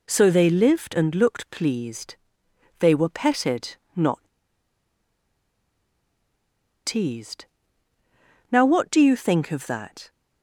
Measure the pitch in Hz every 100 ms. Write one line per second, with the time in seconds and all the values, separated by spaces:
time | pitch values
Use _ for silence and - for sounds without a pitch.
0 | - - 196 175 170 175 240 330 - 170
1 | 160 170 240 - - - 156 123 117 113
2 | - - _ _ _ _ _ _ 175 147
3 | 165 - 294 - 151 123 - - _ -
4 | 156 - _ _ _ _ _ _ _ _
5 | _ _ _ _ _ _ _ _ _ _
6 | _ _ _ _ _ _ _ _ - 226
7 | 170 117 110 - - _ _ _ _ _
8 | _ _ _ _ _ 247 262 349 - 311
9 | 285 247 - 170 147 147 - 117 104 -
10 | - _ _ _